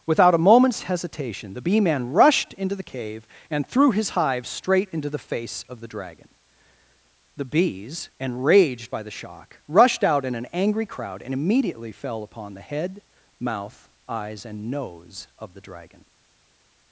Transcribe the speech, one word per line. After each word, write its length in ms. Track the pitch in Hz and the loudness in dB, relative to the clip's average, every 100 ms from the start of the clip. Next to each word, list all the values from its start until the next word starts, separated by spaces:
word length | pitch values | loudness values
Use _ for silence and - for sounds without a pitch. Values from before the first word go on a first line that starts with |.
Without 280 | - 156 180 | 2 6 6
a 60 | 170 | 6
moment's 440 | 175 240 254 220 | 8 8 6 0
hesitation, 680 | - 180 165 - 131 98 101 | -4 -4 -6 -8 -8 -8 -10
the 80 | 104 | -6
Bee 220 | 135 214 | 2 4
man 300 | 196 143 123 | 4 2 0
rushed 420 | 156 285 - - | 6 6 6 -4
into 220 | - 190 | -6 -4
the 80 | 190 | -4
cave 440 | - 131 110 110 _ - - | -8 -8 -8 -10 _ -20 -4
and 180 | 147 139 | -4 0
threw 240 | 247 277 | 4 4
his 200 | 202 208 | 4 0
hive 360 | 185 151 127 120 | 0 0 0 -4
straight 420 | - - 190 202 | -8 2 2 2
into 180 | 160 143 | -4 -4
the 100 | 143 | -8
face 460 | - 127 117 - - | -6 -6 -6 -12 -14
of 140 | 120 | -14
the 60 | 113 | -10
dragon. 420 | 107 90 82 - _ _ _ _ _ _ _ _ _ _ | -10 -10 -14 -20 _ _ _ _ _ _ _ _ _ _
The 100 | - | -10
bees, 640 | 131 151 185 95 107 170 - _ | -2 0 0 -2 -12 -12 -14 _
enraged 720 | 131 123 135 196 156 120 113 | -6 -2 6 6 6 0 -8
by 140 | 117 | -8
the 80 | 107 | -8
shock, 500 | - 101 87 - - - | -12 -14 -16 -20 -20 0
rushed 340 | 165 247 - | 4 4 4
out 220 | 185 147 | 2 2
in 100 | 131 | 0
an 120 | 120 123 | -6 -4
angry 340 | 175 202 214 220 | -2 0 0 -6
crowd 340 | - 104 95 | -6 -8 -8
and 140 | - | -6
immediately 580 | 135 165 247 233 113 113 | -2 2 2 0 -4 -12
fell 300 | - 135 113 | -8 -8 -6
upon 320 | 107 117 104 | -8 -10 -12
the 80 | 98 | -12
head, 400 | - 147 180 196 _ _ _ _ | -8 -6 -6 -8 _ _ _ _
mouth, 520 | 123 107 104 - _ _ - | -6 -4 -8 -14 _ _ -8
eyes, 380 | 117 107 107 117 | -8 -6 -10 -12
and 240 | 104 110 | -10 -6
nose 580 | 139 113 85 87 95 - _ | -6 -8 -12 -18 -18 -20 _
of 140 | 95 | -16
the 80 | 95 | -16
dragon. 460 | 95 87 85 - _ _ _ _ _ _ _ _ _ | -16 -16 -18 -20 _ _ _ _ _ _ _ _ _